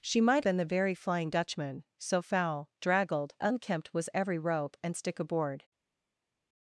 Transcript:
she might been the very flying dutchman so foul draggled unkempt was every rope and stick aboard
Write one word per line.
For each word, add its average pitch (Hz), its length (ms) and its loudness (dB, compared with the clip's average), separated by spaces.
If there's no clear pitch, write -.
she - 180 2
might 247 260 6
been 190 140 2
the 175 80 2
very 185 300 0
flying 175 360 -2
dutchman 151 540 -4
so - 240 0
foul 170 520 -2
draggled 175 640 0
unkempt 208 500 -2
was 165 200 -2
every 185 260 0
rope 156 440 -2
and 170 140 -4
stick - 220 -6
aboard 156 460 -2